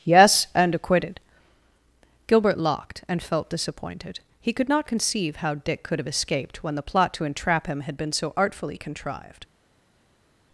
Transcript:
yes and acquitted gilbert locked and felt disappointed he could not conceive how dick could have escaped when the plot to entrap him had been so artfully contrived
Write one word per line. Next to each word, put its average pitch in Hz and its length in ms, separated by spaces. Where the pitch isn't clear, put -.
yes 185 500
and 175 220
acquitted 170 440
gilbert 214 300
locked - 500
and 175 140
felt - 280
disappointed - 720
he 233 120
could 254 160
not 294 180
conceive 190 500
how 151 180
dick 151 280
could 160 160
have 131 80
escaped - 560
when 151 120
the 143 60
plot 185 320
to - 120
entrap 156 420
him 143 140
had 139 160
been 156 140
so 151 240
artfully - 420
contrived - 600